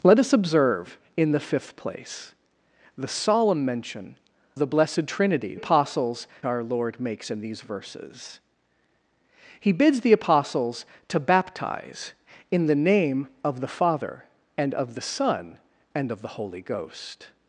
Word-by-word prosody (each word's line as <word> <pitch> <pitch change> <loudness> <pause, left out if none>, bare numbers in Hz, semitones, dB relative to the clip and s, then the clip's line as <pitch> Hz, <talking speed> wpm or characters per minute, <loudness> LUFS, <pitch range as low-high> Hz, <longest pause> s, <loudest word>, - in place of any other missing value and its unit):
Let 190 +7 +10
us 270 0 +2
observe, 155 - +3 0.2
in 160 -2 +3
the 150 - +3
fifth 150 - -4
place, - - -10 0.6
the - - -6
solemn 210 -9 +2
mention 120 -3 -6 0.4
the 150 0 +1
blessed 155 +2 +2
Trinity 155 - 0
apostles 140 -6 +1 0.2
our 120 -1 -1
Lord 120 0 -3
makes 120 -4 -6
in 105 - -5
these 110 0 -9
verses. 100 -3 -12 1.2
He 200 - +3
bids 280 +2 +5
the 230 -1 +4
apostles 145 - +3 0.2
to 165 - 0
baptize" 185 +5 -1 0.4
in 175 -4 +2
the 155 - +4
name 145 -4 +3 0.2
of 145 -4 -2
the 135 - -5
Father, 170 -5 -1 0.3
and 145 -2 -1
of 125 -4 -4
the 130 - -9
Son, 105 - -2 0.4
and 140 -4 -2
of 115 - -7
the - - -8
Holy 95 -4 -9
Ghost." 90 - -9
145 Hz, 140 wpm, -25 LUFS, 120-180 Hz, 1.2 s, Let